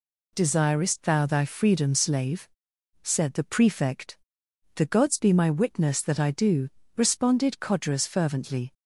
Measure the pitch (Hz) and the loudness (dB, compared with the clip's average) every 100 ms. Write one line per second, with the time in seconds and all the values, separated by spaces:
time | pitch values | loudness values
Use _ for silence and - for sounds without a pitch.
0 | _ _ _ - 165 165 151 151 185 - | _ _ _ -2 0 2 2 0 -2 -4
1 | - 156 147 147 143 - 214 180 143 139 | 0 0 2 0 -2 0 2 2 0 0
2 | - 139 131 180 - _ _ _ _ _ | 0 -2 -2 -6 -10 _ _ _ _ _
3 | - - 151 - 151 - 233 - 135 131 | -6 -2 0 -2 -4 2 2 4 -4 -4
4 | - - _ _ _ _ _ - 156 214 | -14 -20 _ _ _ _ _ -4 0 2
5 | 285 - 214 180 165 151 247 - 151 135 | 2 2 2 4 2 2 -2 0 -2 0
6 | - 147 147 143 214 156 135 - - - | -2 -2 -2 0 0 0 -2 -10 -12 -2
7 | 226 - 247 254 269 - - 190 151 139 | -2 0 0 2 0 -4 -4 -2 -2 -4
8 | - 196 160 139 127 131 123 _ | -2 -2 0 -2 -4 -6 -6 _